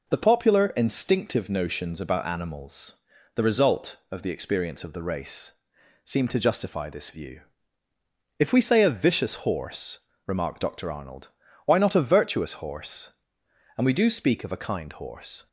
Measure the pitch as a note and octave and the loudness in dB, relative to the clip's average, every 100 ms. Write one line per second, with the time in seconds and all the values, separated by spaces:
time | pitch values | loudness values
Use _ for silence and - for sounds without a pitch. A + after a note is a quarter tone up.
0 | _ - G#3 A#3 A3+ G3+ G3 - A#3 - | _ 2 4 4 4 4 2 0 2 2
1 | - F#3+ - A#2+ F#2+ G2 F2+ - F2 E2+ | 2 0 2 -2 0 -2 0 -2 -4 -6
2 | F#2 F#2 - E2+ E2+ D2 C#2 - - - | -2 -2 -2 -6 -6 -8 -10 -8 -8 -12
3 | _ _ _ - A2 G#2+ C#3 F#2+ - - | _ _ _ 0 0 4 4 2 -4 -8
4 | _ F#2 F2+ D#2+ - G2 E2+ D2 E2+ F2 | _ -8 -6 -4 -2 0 -2 -6 -8 -8
5 | E2+ D2+ C2+ - - _ _ _ _ _ | -6 -6 -4 -6 -6 _ _ _ _ _
6 | - C#3 B2+ B2 A2+ - A#2+ E2 D2+ D2 | -2 0 0 2 2 2 -2 -4 -8 -6
7 | - D#2+ C#2 C2 _ _ _ _ _ _ | -8 -8 -14 -14 _ _ _ _ _ _
8 | _ _ _ _ D3 B3+ - A#3 G3 G#2+ | _ _ _ _ 2 4 6 6 6 4
9 | D#3+ - A2+ - A#2+ D#2+ C2+ - - - | 2 2 0 -2 0 -2 -4 -4 -4 -6
10 | _ _ - F#2+ E2+ - - - E2+ D2 | _ _ -4 -2 -2 -2 -6 -4 -8 -8
11 | C2+ C2 - _ _ _ - F3 G3 F#3 | -10 -16 -18 _ _ _ 2 4 4 2
12 | B2 F#3+ G#3+ A#2 E2 - D2+ D2 - - | 4 4 4 -2 -2 -4 -8 -8 -4 -4
13 | - _ _ _ _ _ _ - C3 C3+ | -6 _ _ _ _ _ _ -2 0 2
14 | A3+ - D3 A2+ F#2 F#2 - F#2+ D#2 - | 2 2 2 0 -4 -8 -6 -6 -8 -12
15 | B1+ A#1 - - - | -14 -12 -10 -10 -10